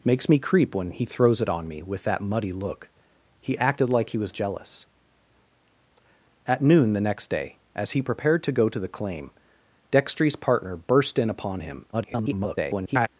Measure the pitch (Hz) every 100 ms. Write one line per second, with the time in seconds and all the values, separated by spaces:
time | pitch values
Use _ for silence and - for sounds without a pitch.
0 | 123 127 - 147 - 185 143 98 90 -
1 | 120 - 120 113 104 85 80 78 87 98
2 | 107 98 101 110 101 92 98 - - _
3 | _ _ _ _ - 131 127 139 127 123
4 | 113 113 101 - 101 87 - - - _
5 | _ _ _ _ _ _ _ _ _ _
6 | _ _ _ _ - 127 139 170 113 101
7 | 104 101 - 82 67 - _ - 104 135
8 | 131 117 151 165 160 123 110 - 92 -
9 | 104 82 69 _ _ _ _ _ _ 139
10 | 139 - 156 - - 123 92 87 - 131
11 | 135 - 113 104 104 95 78 69 - 110
12 | 110 117 107 101 95 - 73 98 92 123
13 | 113